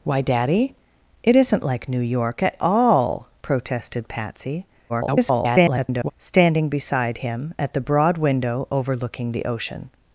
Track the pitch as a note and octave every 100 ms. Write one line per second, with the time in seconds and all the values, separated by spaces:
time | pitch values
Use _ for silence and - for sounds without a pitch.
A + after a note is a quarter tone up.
0 | D3+ C#3 C3+ A#2+ B2 F#3 C4+ - _ _
1 | _ _ - B3+ B3+ G#3 D3 B2 - B2+
2 | A#2+ B2 A#2 - F#3+ - E3+ G#3+ B3 D#3
3 | A2 - - _ - C3 - B2 - A#2+
4 | A2+ - G#2+ - C3 D#3+ - _ _ A#2
5 | - C#3 A#3+ B2 A#2+ B2 F3 C3 C3+ A#2+
6 | - _ - F#3+ E3+ D#3 D#3 C#3+ - C3
7 | A#2+ A#2+ B2 A#2 D3+ - C#3 C#3+ B2 D3
8 | D#3 E3 D3+ C3+ B2 A#2+ - C#3 B2+ B2+
9 | A#2+ - A#2+ A#2 - A2+ - - - _
10 | _